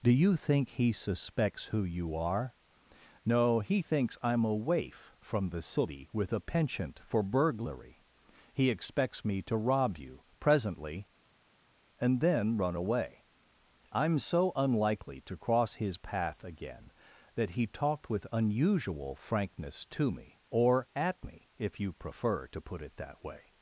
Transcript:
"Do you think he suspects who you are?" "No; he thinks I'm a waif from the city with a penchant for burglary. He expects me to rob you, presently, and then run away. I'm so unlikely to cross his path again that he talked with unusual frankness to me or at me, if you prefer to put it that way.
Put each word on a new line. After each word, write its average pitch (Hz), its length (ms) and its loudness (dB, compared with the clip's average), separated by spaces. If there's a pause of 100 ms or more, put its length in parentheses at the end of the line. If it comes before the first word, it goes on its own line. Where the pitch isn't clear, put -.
"Do 120 80 8
you 170 240 6
think 143 340 2
he 120 240 2
suspects - 720 -2
who 110 180 0
you 85 320 -2
are?" 92 400 -2 (680)
"No; 120 360 4
he 175 240 0
thinks 139 400 0
I'm 120 200 2
a 110 120 2
waif 117 680 -2
from 98 280 -2
the 82 120 -4
city 85 500 -4
with 104 220 -2
a 107 60 -2
penchant 131 680 -2
for 113 160 2
burglary. 104 800 -2 (500)
He 131 200 2
expects - 520 -2
me 98 200 0
to - 120 -2
rob 117 440 2
you, 65 240 -14 (160)
presently, 95 680 0 (920)
and 127 220 2
then 117 380 2
run 90 180 0
away. 95 480 -2 (680)
I'm 151 280 2
so 175 340 2
unlikely 107 680 0
to - 140 -10
cross 117 380 2
his 98 240 -2
path 87 460 -4
again 71 480 -12 (420)
that 104 180 -2
he 117 140 0
talked 147 420 -4
with 107 240 -2
unusual 107 840 0
frankness 95 680 -4
to 139 260 -2
me - 260 -12 (140)
or 123 420 2
at 170 300 -4
me, - 240 -16 (100)
if 104 220 -4
you 98 120 -2
prefer 85 560 -4
to - 140 -10
put 82 200 -10
it 71 160 -14
that - 260 -12
way. - 380 -14